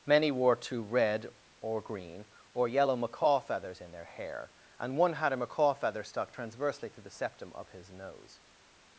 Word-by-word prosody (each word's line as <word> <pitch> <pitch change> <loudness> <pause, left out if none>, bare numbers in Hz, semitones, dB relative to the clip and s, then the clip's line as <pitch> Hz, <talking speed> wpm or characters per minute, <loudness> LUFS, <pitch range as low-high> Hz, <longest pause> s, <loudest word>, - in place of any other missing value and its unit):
Many 150 +1 +6
wore 125 -2 +5
two 120 -2 -5
red 110 -1 +1 0.3
or 110 -1 -3
green 95 -2 -10 0.3
or 125 0 +2
yellow 135 +2 +4
macaw 120 +4 +3
feathers 90 -6 -6
in 90 - -15
their 85 -1 -13
hair, - - -10 0.3
and 130 +3 -4
one 175 0 +5
had 155 -1 +1
a 135 - 0
macaw 140 +4 +3
feather 110 -5 -3
stuck - - -5
transversely 125 +4 -5
to - - -20
the - - -16
septum - - -7
of - - -13
his 95 +1 -18
nose. 95 +1 -16
120 Hz, 180 wpm, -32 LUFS, 105-140 Hz, 0.3 s, Many